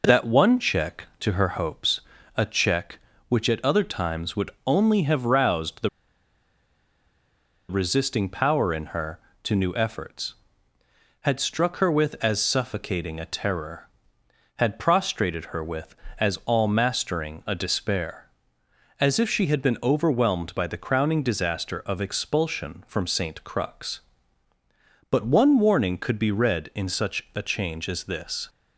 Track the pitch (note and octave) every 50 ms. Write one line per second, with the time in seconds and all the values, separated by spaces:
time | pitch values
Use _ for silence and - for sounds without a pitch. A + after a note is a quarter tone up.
0 | - - B2 B2 - A#2 A2+ C3 F3 A3+ B3+ B3 - - - F2+ D#2 D#2+ - -
1 | - - _ _ - G#2+ F#2 F#2+ G2 F2+ - - F2 D#2 - - - - - -
2 | _ - - - - - _ - A2 - - - - G#2 F2 E2+ - - - -
3 | _ _ _ _ _ _ B2 A2+ - - A#2 - - C3+ D#3+ G#3 F#3 - - -
4 | F#2 E2 E2 E2 E2 D#2 - G2+ G2+ - - _ _ C3 C#3+ F#3+ A3 A3 G#3+ G#3
5 | D#3+ C#3 D#3+ C3 B2 A#2 B2 C3+ C3+ A2 F2+ E2 D#2+ - - - - G#2 _ _
6 | _ _ _ _ _ _ _ _ _ _ _ _ _ _ _ _ _ _ _ _
7 | _ _ _ _ _ _ _ _ _ _ _ _ _ - F2+ G2 F#2 F2 - C3+
8 | C3+ - - A2+ G2 F#2+ - - C3 C#3 D#3 D3 A2+ F2+ D#2+ D#2 D#2 - - E2+
9 | D#2 D#2 D#2+ - _ _ _ _ _ - A2 G2 F#2+ F2+ - A#2 A2 A2 - -
10 | - - _ - - - - _ _ _ _ _ _ _ _ _ _ _ _ _
11 | _ _ _ _ - D3 C3+ C3+ - - - - E3+ F3 F3 - G3 F3+ D#3 D3+
12 | D3+ - - - - A2+ G#2+ G2+ - - - C3 B2 - - F2 - - G2 F2
13 | E2 E2+ D#2+ D#2+ D#2+ - - - - G#2 F#2+ E2 D2+ D#2 E2 - - _ _ _
14 | _ _ _ _ _ _ _ _ _ _ _ - B2 A2 G#2+ - - E3+ E3+ F#3+
15 | F#3 - - - G#2+ F2+ E2 E2 D#2 - - E2 D#2+ D#2+ E2 D#2+ D#2 - - _
16 | - - - - A2 G#2 F#2 - - - A#2+ A2+ A2 G#2 G#2 A2 A#2+ B2+ B2 -
17 | - - F#2 E2+ D#2 D2+ D#2 - - - G2+ F2 F#2+ F2+ - - - - G2+ F#2
18 | E2 E2 - - - _ _ _ _ _ _ _ _ _ _ _ _ _ _ _
19 | C#3+ C#3 C3+ - A#3 A3 - - G3+ C#3+ D3+ C#3 - C3+ A#2 - - B2 C#3+ D3
20 | E3+ D#3+ B2 A#2 A#2+ G#2+ F#2 F2 E2+ E2+ - - F2+ E2+ - F#2 - - C3+ C3
21 | C#3 D#3 D#3+ D#3 C3+ B2+ G#2 - F2+ E2+ E2+ E2 - - F#2 - - - G2 F2+
22 | G2+ F#2+ - - - - - D3+ D#3+ D#3 - - - D2+ D2+ - - _ - G#2+
23 | F2+ E2 - - F2 D#2+ D#2 - _ - - - - - - - - - - -
24 | _ _ _ _ _ _ _ _ _ _ _ _ _ _ _ _ _ _ _ _
25 | _ _ - A#2+ G#2 A#2 C3+ G3 C4 D4 D4 A#3+ G#3 G#3+ G3+ D3+ G#2 F2+ F2+ F2+
26 | - - A#2 G#2 A2+ G#2+ G2+ G2+ A#2+ A#2 F#2 E2 D2+ - _ G#2+ G2 F#2 - -
27 | A2 G2 - - - _ _ G#2 - - - - G2+ E2+ D#2+ D#2+ D#2+ - F2+ -
28 | - - F#2 D#2 - - - - - - _ _ _ _ _